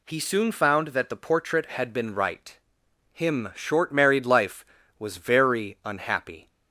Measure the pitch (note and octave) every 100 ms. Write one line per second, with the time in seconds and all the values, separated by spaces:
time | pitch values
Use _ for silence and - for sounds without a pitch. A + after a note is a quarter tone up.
0 | - D#3+ - G3 A3+ - D3 D3 D3+ B2+
1 | B2 A2+ - D#3+ - D#3+ D#3 - B2 A#2
2 | A2+ G2+ F#2+ - - - _ _ _ _
3 | _ - E3 C#3 G#2 - - D3+ F3 C#3+
4 | C#3 C#3 B2 B2+ G2 - - _ _ _
5 | G#2+ F2+ - B2 C3 A#2 G2+ - - G2
6 | - G2 - E2 _ _ _